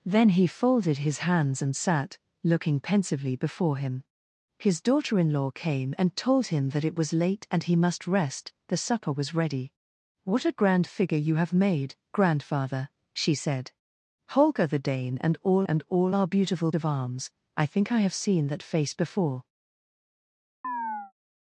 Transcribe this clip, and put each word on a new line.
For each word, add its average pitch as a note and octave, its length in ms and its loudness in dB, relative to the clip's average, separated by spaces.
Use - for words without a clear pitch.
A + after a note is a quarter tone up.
Then G#3+ 240 4
he F3+ 180 4
folded G3 520 0
his D3 200 -2
hands D3+ 420 0
and C#3 140 -2
sat, D#3 420 -2
looking D#3+ 360 2
pensively C#3 560 0
before D3+ 420 -2
him. C3 260 -6
His F#3 240 0
daughter B3+ 380 2
in D#3+ 120 2
law C#3 200 0
came C3+ 460 -4
and F3+ 180 0
told C4 320 0
him C#3 240 0
that D3 140 -2
it D#3+ 100 -2
was E3 180 -2
late F3 380 0
and F3 140 0
he F3 100 2
must E3+ 320 0
rest, F3 460 -2
the F3 80 0
supper A3 340 -2
was C#3+ 240 -4
ready." C#3 380 -2
What G#3 200 -2
a E4+ 80 0
grand F#3 340 2
figure E3 320 -2
you D#3 160 0
have E3 180 0
made, F3+ 440 0
grandfather," C#3 760 0
she - 220 0
said." C3+ 380 -4
Holger C4+ 380 2
the C#3+ 120 -2
Dane C3 380 -4
and D#3+ 260 0
all F#3+ 240 2
and E3 280 0
all F#3 240 2
our G3 140 2
beautiful E3+ 460 0
of D#3+ 100 -2
arms, C3 460 -4
I D#3 120 0
think G3+ 240 -2
I A#3+ 80 2
have G3 140 0
seen E3+ 340 0
that C#3 160 -6
face D3+ 320 -2
before! D3+ 480 -2